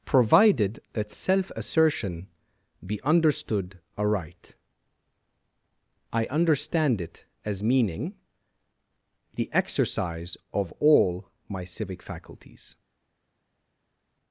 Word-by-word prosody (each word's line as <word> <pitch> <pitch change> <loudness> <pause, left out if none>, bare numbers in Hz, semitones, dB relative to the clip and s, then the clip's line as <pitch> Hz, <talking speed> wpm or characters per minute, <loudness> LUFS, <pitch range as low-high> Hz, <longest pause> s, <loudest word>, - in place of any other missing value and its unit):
"Provided 125 - +4
that 105 -1 -3
self 190 0 +1
assertion 100 - 0 0.6
be 105 +2 -4
understood 130 - +1 0.2
aright. 100 -5 -3 1.6
I 115 0 +1
understand 155 - +1
it 85 - -10 0.2
as 100 -2 -3
meaning 120 - 0 1.2
the - - -3
exercise 85 +1 -1 0.2
of 100 -4 -2
all 95 -12 +3 0.2
my 95 -3 -5
civic 95 0 -6
faculties." - - -12
105 Hz, 80 wpm, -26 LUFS, 95-150 Hz, 1.6 s, Provided